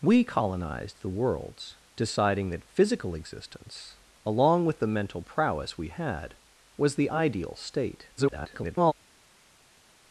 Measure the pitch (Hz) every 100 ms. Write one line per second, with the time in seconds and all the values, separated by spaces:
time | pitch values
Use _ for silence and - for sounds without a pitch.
0 | 147 247 240 - 107 90 82 64 - -
1 | - 95 123 80 - - - - _ -
2 | 117 - 104 98 95 85 - - 208 240
3 | 98 82 80 - - - - - - -
4 | - _ 110 110 143 175 165 151 110 107
5 | 101 87 82 - 151 80 69 - 80 -
6 | 160 80 - - _ _ _ - 143 139
7 | 143 160 160 98 82 - - 151 120 -
8 | - - 135 - 73 - 85 170 165 -
9 | _ _ _ _ _ _ _ _ _ _
10 | _